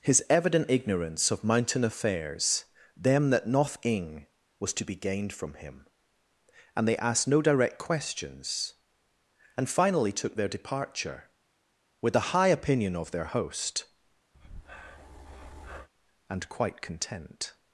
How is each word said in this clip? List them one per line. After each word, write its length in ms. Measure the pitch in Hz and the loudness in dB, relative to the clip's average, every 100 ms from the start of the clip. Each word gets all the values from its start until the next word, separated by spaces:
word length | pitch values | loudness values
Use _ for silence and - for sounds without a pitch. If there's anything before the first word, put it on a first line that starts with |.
His 220 | - 131 - | 4 2 6
evident 380 | 165 170 165 - | 4 6 2 4
ignorance 600 | 131 107 92 82 80 - | 2 2 0 -2 -2 -2
of 140 | 104 | 0
mountain 400 | 107 117 117 131 | 2 2 2 0
affairs 800 | 113 - 110 92 76 71 - - - _ - | 0 0 -2 -2 -4 -4 -2 -2 -6 _ -20
them 360 | - 127 139 143 | -2 2 4 4
that 180 | 127 110 | 2 2
noth 360 | 135 143 - | 2 0 -2
ing 420 | 117 107 82 76 73 _ _ _ | -2 -2 -4 -12 -18 _ _ _
was 160 | 101 | -6
to 100 | - | -4
be 100 | 107 | -6
gained 380 | 90 98 98 101 | -4 -4 -2 -4
from 220 | - 82 | -6 -10
him, 320 | 69 71 65 _ _ _ _ _ _ _ - _ - | -10 -16 -16 _ _ _ _ _ _ _ -20 _ 0
and 100 | 113 | 0
they 100 | 110 | 2
asked 280 | 117 120 - | 0 0 4
no 140 | 147 | 4
direct 380 | 151 139 123 - | 6 4 2 0
questions, 960 | - 160 - - 69 67 65 - - _ _ _ _ _ _ _ _ - | -4 -4 -4 -8 -10 -12 -8 -8 -8 _ _ _ _ _ _ _ _ -4
and 120 | 131 | 0
finally 440 | - 190 175 104 | 4 4 4 0
took 240 | 98 117 110 | 0 -4 -2
their 120 | 101 | -2
departure, 840 | 101 - 135 - - 85 67 - _ _ _ _ _ _ _ | -4 -6 -6 -6 -6 -8 -10 -18 _ _ _ _ _ _ _
with 140 | 101 | 2
a 160 | 117 - | 2 2
high 160 | 180 190 | 4 4
opinion 480 | 147 - 131 101 | 4 2 2 2
of 160 | 87 82 | -2 -4
their 140 | 85 | -6
host, 640 | 80 123 76 - - - - _ _ _ _ _ - - - - - - - - - - - - - - - _ _ _ _ | -2 -2 -2 -6 -6 -8 -10 _ _ _ _ _ -16 -16 -16 -18 -18 -20 -20 -20 -20 -18 -18 -18 -16 -16 -18 _ _ _ _
and 180 | 95 - | -10 -8
quite 340 | - 107 - | -2 -2 -2
content. 720 | - 82 - 98 76 - - _ _ | -12 -8 -8 -8 -12 -12 -12 _ _